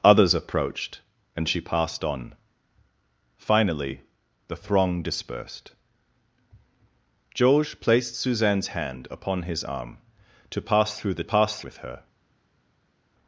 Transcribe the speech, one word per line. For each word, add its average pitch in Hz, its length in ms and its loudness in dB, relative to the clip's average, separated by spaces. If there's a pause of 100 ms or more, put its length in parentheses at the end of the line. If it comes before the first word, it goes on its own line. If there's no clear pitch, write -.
Others 98 300 8
approached, - 680 -4 (340)
and 82 120 -2
she - 140 -2
passed 82 420 -4
on. 65 300 -6 (1040)
Finally 78 640 0 (460)
the 82 80 -8
throng 92 460 0
dispersed. - 720 -10 (1600)
Georges 143 420 4
placed 120 440 0
Suzanne's 107 500 0
hand 67 400 -6
upon 90 340 -4
his 85 200 -6
arm 62 360 -8 (500)
to - 120 -4
pass 107 380 2
through 98 140 -2
the 85 100 -4
pass 107 400 0
with - 140 -16
her. 62 240 -14 (1300)